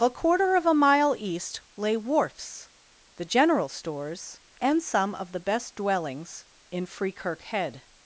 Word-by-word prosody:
A 240 - +6
quarter 360 +8 +3
of 360 -2 +3
a 330 - +6
mile 290 -1 +6
east 180 -4 -6 0.2
lay 210 +1 0
wharfs, 270 +7 -2 0.5
the 175 - -6
general 265 - +4
stores, 155 +3 -9 0.2
and 285 +6 +2
some 205 -9 0
of 190 -2 -9
the 180 - -6
best 210 +7 -3
dwellings 175 -7 -4 0.2
in 180 0 -5
Freekirk 185 -3 -6
Head. - - -5
205 Hz, 150 wpm, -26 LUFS, 180-285 Hz, 0.5 s, A